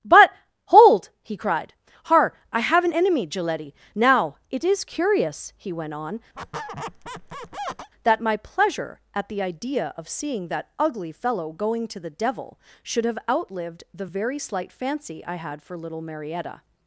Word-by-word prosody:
But, 385 +2 +11 0.3
hold!" 420 +4 +10
he - - -9
cried;" - - -3 0.3
har 320 -3 +5 0.2
I 230 - 0
have 340 +8 +4
an 350 -1 +1
enemy, 335 - +2
Giletti! 160 -3 -5 0.2
Now, 230 - +4
it 260 - -5
is 390 +3 +1
curious," 400 +7 -1
he 195 - -10
went 160 -3 -8
on," 155 +9 -8 1.8
that 225 -1 +4
my 220 -2 0
pleasure 370 - -2
at 200 0 -5
the 200 -2 -4
idea 195 - -4
of 165 0 -13
seeing 240 - -5
that - - -5
ugly 225 - -2
fellow 165 -4 -4
going 225 +5 -3
to 210 -3 -11
the 170 - -10
devil 225 - -5 0.2
should 235 -2 -1
have 235 -1 -2
outlived 180 - -4
the 195 +2 -8
very 205 - -4
slight 190 -10 -6
fancy 275 - -7
I 175 - -6
had 160 -3 -10
for 175 +4 -12
little 165 -1 -10
Marietta. 160 +1 -9
215 Hz, 155 wpm, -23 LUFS, -, 1.8 s, But